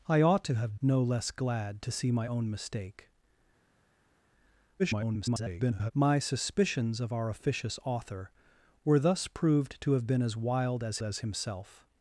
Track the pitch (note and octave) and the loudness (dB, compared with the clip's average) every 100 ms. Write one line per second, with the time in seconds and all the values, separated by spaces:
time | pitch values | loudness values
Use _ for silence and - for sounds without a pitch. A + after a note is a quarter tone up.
0 | - D#3 D#3 G3 - A2+ A#2 G#2 C3 C3+ | 2 4 4 4 0 -2 -2 0 2 2
1 | B2 B2 - - B2+ A#2 G#2 G#2 - - | 2 0 -4 -4 -4 -2 -4 -6 -8 -2
2 | B2+ A#2+ A2+ A#2+ A2 G#2 - A2+ F#2+ - | 0 0 0 -2 -2 -4 -6 -8 -10 -14
3 | _ _ _ _ _ _ _ _ _ _ | _ _ _ _ _ _ _ _ _ _
4 | _ _ _ _ _ _ _ _ F#3+ G#2+ | _ _ _ _ _ _ _ _ 0 0
5 | A2+ G#2+ A#2 A2+ A2 F2 B2 G2+ A2 C#3+ | 0 0 0 0 -2 0 0 2 0 4
6 | C#3+ C#3+ - C3 - - F#3+ - A2+ A2+ | 4 4 2 -4 -2 2 2 2 0 -2
7 | A#2 A#2 A2+ G#2+ - B2+ A2+ - C3+ A#2+ | -4 -2 -2 -2 -2 -2 -6 -6 -4 -4
8 | - F#2+ F#2+ _ _ _ _ _ D3+ D3 | -6 -12 -12 _ _ _ _ _ 4 4
9 | D#3 F#3 - - E3 D3 C3+ - D3 C3+ | 4 0 -4 0 4 4 2 -4 0 0
10 | A2+ C3 A#2+ G#2+ A#2 B2+ B2+ B2 A2+ G#2+ | 2 0 0 -2 -2 0 0 -2 -4 -4
11 | G#2+ G2 A2+ G2 - F#2+ G#2 - _ _ | -6 -4 -6 -6 -6 -8 -12 -20 _ _